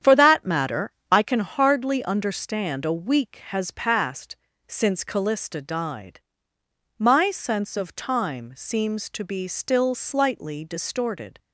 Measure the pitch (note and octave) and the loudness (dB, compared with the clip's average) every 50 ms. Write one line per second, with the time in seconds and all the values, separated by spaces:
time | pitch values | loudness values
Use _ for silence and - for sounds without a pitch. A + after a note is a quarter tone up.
0 | - C4+ C4+ B3 C#4+ D4+ D#4 - _ F#3+ E3+ D3 C3+ C3 A#2+ C3+ G3 - _ _ | 8 8 8 10 10 8 8 6 _ 0 0 0 0 0 -2 -4 -4 -6 _ _
1 | _ _ F3+ G#3 A3 - B3+ A3+ G3+ - - - C4+ C4+ C#4+ C4 A#3+ C4+ C#4 C4 | _ _ 2 2 4 2 0 -2 -2 -4 0 2 4 4 4 2 0 -2 -2 -2
2 | - - G3 G#3 G3 G3+ F#3 - - - G#3+ G#3+ G#3 E3+ C#3 C3+ D3+ D#3+ E3 E3+ | -2 -2 -2 -2 -2 -2 -6 -6 -8 -6 -4 -4 -2 -4 -4 -2 -2 -2 -2 -2
3 | F3 G#3+ C#4+ D4 B3 _ - - - - - F#3+ F#3 - _ - - A#3 A#3 G#3+ | -2 0 0 0 0 _ -10 -20 -12 -4 -4 -4 -4 -4 _ -4 0 0 2 2
4 | D#3+ B2+ C#3 - - _ - _ _ _ _ _ _ _ - - A3+ G#3 F#3+ - | 0 -2 -4 -10 -16 _ -20 _ _ _ _ _ _ _ -4 0 0 0 0 -2
5 | - - - G3+ F#3+ G#3 A3 - - - - D3+ C#3 - D#3+ E3 E3+ D#3 C3+ A2 | -6 -4 -4 -2 -2 -2 -4 -4 -6 -10 -10 -10 -8 -6 -6 -4 -4 -4 -6 -8
6 | G2 F#2 _ - _ _ _ _ _ _ _ _ _ _ _ _ _ _ _ _ | -12 -16 _ -20 _ _ _ _ _ _ _ _ _ _ _ _ _ _ _ _
7 | G#3+ A#3+ B3+ D4+ F4+ G4+ F#4+ - - - A3 G#3 G#3 - - G#3 F#3 F3 _ - | 4 6 6 6 4 2 -2 -4 -4 -2 -2 -2 -2 -4 -4 -6 -6 -6 _ -10
8 | - - B3+ A#3+ G#3+ E3 C3+ B2 A#2 A#2 C3 - - - A#3 A3 G#3+ G#3+ G#3+ G#3+ | -4 -2 0 0 0 -2 -4 -6 -8 -12 -14 -14 -8 -4 -2 -2 0 0 -2 -4
9 | - - - - G3+ F3 G3 F#3+ F#3 F3+ - - - - C4 B3 B3+ B3+ B3+ - | -6 -8 -8 -8 -6 -6 -4 -6 -6 -6 -8 -10 -2 0 2 2 2 2 0 -4
10 | - - - C#4 C#4 C4+ B3 _ E3+ D3+ D3+ D3 D#3+ D#3+ - - - - - B3+ | -8 -4 0 2 2 2 0 _ -8 -8 -8 -8 -8 -8 -8 -8 -8 -6 -4 -4
11 | B3 A#3 G3+ - A2 G2+ - - _ _ | -4 -4 -4 -6 -10 -14 -14 -20 _ _